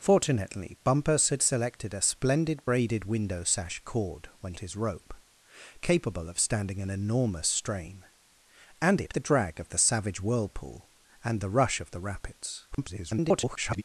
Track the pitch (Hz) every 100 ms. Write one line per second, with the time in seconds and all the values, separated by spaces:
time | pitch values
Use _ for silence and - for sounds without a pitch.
0 | - 196 - 120 95 101 90 - 127 139
1 | 147 151 - 139 - 127 120 - - 101
2 | - - 131 143 160 151 - 123 117 113
3 | 95 113 101 90 85 - 85 - - 120
4 | 95 71 - - 95 87 90 98 110 90
5 | _ - _ _ _ - - - - 175
6 | 113 90 82 87 - 110 98 98 95 98
7 | 104 120 120 85 - - - 101 82 95
8 | - _ _ _ _ - - - 165 196
9 | - 131 - 143 92 - 85 - - 117
10 | 101 92 98 120 101 - 69 110 - _
11 | _ - 117 110 98 113 123 - 82 90
12 | 98 98 - - - - - - - 101
13 | 85 113 160 - 117 - - 98